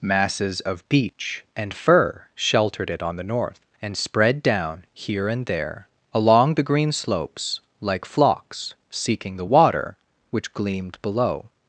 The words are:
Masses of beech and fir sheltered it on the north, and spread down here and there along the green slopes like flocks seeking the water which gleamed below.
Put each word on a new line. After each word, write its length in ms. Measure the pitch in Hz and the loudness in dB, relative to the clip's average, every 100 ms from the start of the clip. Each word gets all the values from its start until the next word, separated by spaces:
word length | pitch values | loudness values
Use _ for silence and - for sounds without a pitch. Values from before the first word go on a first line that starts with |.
Masses 600 | 98 98 98 - 101 92 | 0 0 0 -2 -4 -4
of 260 | - 90 _ | -6 -6 _
beech 540 | 143 113 _ - - _ | 0 0 _ -10 -10 _
and 180 | - 104 | -10 -10
fir 500 | - - 175 - - - | -2 4 4 4 -4 -18
sheltered 560 | - - 117 107 - 92 | -6 0 2 2 -2 -6
it 140 | 82 | -4
on 140 | 85 87 | -4 -6
the 60 | |
north, 360 | 92 120 104 - _ _ | -6 -4 -4 -8 _ _
and 140 | 104 | -10
spread 460 | 98 - 113 107 143 | -8 -4 2 4 4
down 440 | 143 104 80 82 - | 0 0 -4 -8 -16
here 340 | - - 101 101 | -12 -6 -2 -2
and 180 | 120 | -4
there 420 | 120 85 76 - - _ _ | -4 -4 -4 -8 -16 _ _
along 420 | 113 110 113 135 | 2 6 6 6
the 80 | 151 | 2
green 280 | 139 147 151 | 2 2 0
slopes 720 | 151 - 92 71 - - - _ _ | -2 -2 -2 -4 -8 -8 -8 _ _
like 240 | 104 92 | -4 -4
flocks 720 | - - 139 - _ - - - _ | -4 4 4 4 _ -14 -14 -16 _
seeking 480 | - - 113 - 92 | -6 -4 -4 -4 -8
the 80 | |
water 520 | 90 139 156 82 - - _ _ _ | 4 6 6 2 -6 -12 _ _ _
which 240 | 110 - | -6 -6
gleamed 440 | - 101 95 92 - | -6 -4 -4 -8 -8
below. 480 | 107 107 117 76 - _ | -4 0 0 -2 -10 _